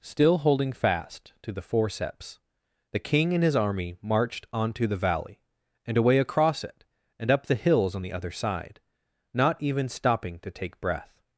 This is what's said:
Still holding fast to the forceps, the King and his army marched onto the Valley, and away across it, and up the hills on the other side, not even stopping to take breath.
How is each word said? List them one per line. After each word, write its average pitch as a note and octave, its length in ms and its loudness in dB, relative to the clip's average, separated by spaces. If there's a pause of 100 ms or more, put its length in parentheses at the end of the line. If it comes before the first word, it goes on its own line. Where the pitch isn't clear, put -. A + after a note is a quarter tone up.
Still D#3+ 360 2
holding C#3 340 2
fast - 600 -2 (100)
to - 80 -8
the F#2+ 100 -8
forceps, - 760 -4 (520)
the G#2 80 -4
King D#3+ 340 0
and E3+ 100 2
his D#3 120 2
army G2 460 -2
marched A2 500 -2
onto A2+ 360 -2
the G2+ 100 -2
Valley, F#2 440 -2 (440)
and A2+ 100 -6
away A#2+ 220 4
across D#3 460 2
it, - 200 -16 (360)
and A#2 100 -2
up C3+ 160 2
the C#3 100 2
hills A2 400 2
on F#2+ 60 -4
the F#2 140 -8
other F2 180 -6
side, - 480 -6 (540)
not C3+ 280 0
even C#3 280 -2
stopping A2 500 -2
to F#2+ 120 -10
take - 280 -10
breath. - 420 -6 (160)